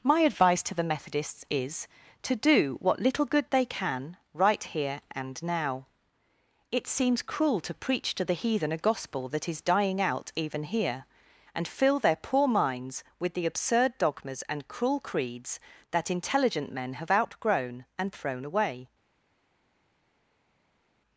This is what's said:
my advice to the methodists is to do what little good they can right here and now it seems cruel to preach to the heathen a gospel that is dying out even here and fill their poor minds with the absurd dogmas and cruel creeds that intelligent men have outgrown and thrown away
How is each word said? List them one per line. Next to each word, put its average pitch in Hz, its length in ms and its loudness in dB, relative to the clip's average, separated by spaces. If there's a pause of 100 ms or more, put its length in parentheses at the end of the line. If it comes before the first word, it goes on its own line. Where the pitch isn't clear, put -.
my 302 180 4
advice 185 420 6
to - 100 -4
the 170 140 0
methodists - 600 -6
is 139 400 -4 (360)
to 262 120 0
do 196 440 4
what - 200 2
little 262 260 2
good 294 260 2
they 262 140 4
can 151 520 -4 (160)
right 190 300 4
here 143 380 -4 (100)
and 131 320 -8
now 151 420 -2 (880)
it 240 160 -2
seems 247 340 0
cruel 285 380 0
to - 160 -6
preach - 400 -4
to 185 100 -2
the 175 80 0
heathen 175 380 0
a 156 80 -2
gospel 147 500 -2
that 151 180 -4
is 160 140 -6
dying 190 400 2
out 143 340 -2
even 156 280 -4
here 151 420 -2 (480)
and 170 140 -4
fill 277 320 2
their 165 160 4
poor 277 320 2
minds 131 560 0 (160)
with 175 160 -4
the 175 100 -2
absurd 240 540 2
dogmas 143 500 -2
and 147 180 -6
cruel 269 320 -2
creeds 123 600 -6 (320)
that 170 180 -2
intelligent 180 640 0
men 127 220 -8
have 156 180 -4
outgrown 139 760 0 (140)
and 190 120 -2
thrown 131 320 -6
away 147 460 -2 (2250)